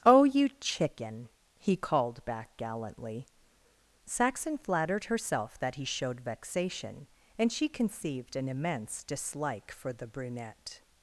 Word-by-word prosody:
"Oh, 255 +4 +13
you 280 0 +7
chicken," 115 -7 -1 0.3
he 200 -3 +3
called 125 -9 +1
back 110 -2 -7
gallantly. 115 +1 -7 0.8
Saxon 260 +5 +2
flattered 190 - +1
herself 225 - -1
that 130 -1 -1
he 140 - -7
showed 125 -1 -1
vexation, 175 - -4 0.3
and 230 +1 +5
she 305 +6 +2
conceived 185 - -3
an 135 0 -2
immense 130 -3 -3
dislike 145 -5 -4
for 130 -2 -6
the 125 +1 -11
brunette. 120 -2 -9
135 Hz, 125 wpm, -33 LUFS, -, 0.8 s, Oh